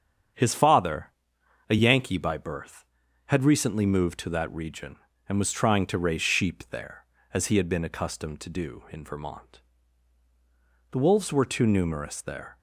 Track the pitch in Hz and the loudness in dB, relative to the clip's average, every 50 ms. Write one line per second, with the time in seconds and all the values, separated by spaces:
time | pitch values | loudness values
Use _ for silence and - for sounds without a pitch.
0 | _ _ _ _ _ _ _ - 127 117 - - 147 151 156 123 92 82 76 76 | _ _ _ _ _ _ _ 0 0 0 2 2 4 6 6 6 4 0 -6 -6
1 | - _ _ _ _ _ _ _ _ _ _ _ _ _ 110 110 113 117 131 131 | -8 _ _ _ _ _ _ _ _ _ _ _ _ _ 2 4 6 6 4 4
2 | 123 - 92 85 76 82 80 71 _ - 73 67 - - - - _ _ _ _ | 2 -2 -4 -2 -2 -4 -4 -4 _ -10 -10 -10 -12 -16 -20 -20 _ _ _ _
3 | _ _ _ _ _ - 139 135 131 147 147 139 - 117 95 107 104 98 95 95 | _ _ _ _ _ 0 0 4 6 4 4 4 2 -2 0 2 2 2 4 2
4 | 90 85 - - - 90 82 82 82 71 - 80 82 80 - - - 71 - _ | 2 0 -2 -6 -8 -6 -4 -4 -4 -4 -6 -8 -8 -8 -10 -12 -16 -16 -16 _
5 | _ _ _ _ _ - 95 101 104 - - - - 117 104 101 92 - - 92 | _ _ _ _ _ -4 -2 0 0 -2 -2 0 2 2 4 2 2 0 -2 -2
6 | 87 85 82 82 - - - - 101 87 - _ - _ - 58 - - - - | 0 0 0 0 0 0 0 0 0 -2 -4 _ -16 _ -12 -12 -12 -14 -18 -20
7 | _ _ _ _ _ _ - 95 - - 110 101 90 85 92 85 82 80 - - | _ _ _ _ _ _ -4 -4 0 2 2 2 2 2 -2 -2 -2 -4 -4 -6
8 | 95 82 - - - 78 76 71 - 90 82 92 85 71 58 55 - - - 78 | -6 -6 -6 -8 -10 -10 -10 -12 -12 -10 -6 -6 -6 -6 -10 -16 -16 -16 -16 -16
9 | 73 - - 73 73 71 - - - _ - - _ _ _ _ _ _ _ _ | -12 -12 -12 -10 -10 -12 -12 -14 -18 _ -20 -20 _ _ _ _ _ _ _ _
10 | _ _ _ _ _ _ _ _ _ _ _ _ _ _ _ _ _ _ - 131 | _ _ _ _ _ _ _ _ _ _ _ _ _ _ _ _ _ _ -2 2
11 | 131 170 202 214 185 - 151 139 127 - - - 127 110 104 95 90 82 80 73 | 4 4 4 4 2 0 2 0 2 0 2 2 4 4 4 4 2 0 -2 -6
12 | 73 - - - - - 73 67 - - - _ | -8 -10 -12 -12 -12 -10 -12 -10 -12 -16 -18 _